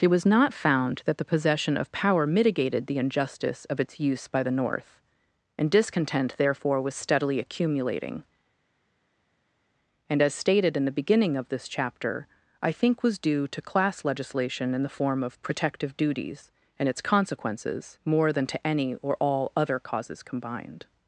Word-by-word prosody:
It 180 - +7
was 180 +1 +3
not 230 +8 +7
found 130 -5 +1
that 155 - 0
the - - -3
possession 155 -2 +2
of - - -4
power 195 -6 +3
mitigated 185 - +2
the 140 - -2
injustice 135 +1 -2
of - - -5
its - - -3
use 140 -3 -1
by 135 - 0
the 130 -1 -1
North, 130 -1 -3 0.6
and 155 - +2
discontent 155 - +2
therefore 140 -1 +2
was 135 0 -4
steadily 140 -3 +1
accumulating, 145 -7 -3 1.9
and, 145 -1 +3
as 145 -1 +4
stated 190 -5 +3
in 140 - +1
the 135 - 0
beginning 165 - +3
of 130 -2 -5
this 130 -3 -5
chapter, - - -4 0.3
I 165 - +1
think 240 +8 +2
was 235 -5 +2
due 150 -4 0
to - - -9
class 195 -3 0
legislation 130 -2 -2
in 130 - 0
the 140 - -6
form 135 -2 0
of 125 - -8
protective 150 -2 -3
duties 145 -1 -3 0.3
and 140 -1 +1
its 130 - -4
consequences 145 - -1
more 155 0 +3
than 140 -3 0
to 155 - -4
any 140 -5 0
or 140 0 -2
all 135 -2 0
other 140 -4 +1
causes - - -7
combined. 120 -1 -9
145 Hz, 165 wpm, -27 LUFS, 135-160 Hz, 1.9 s, It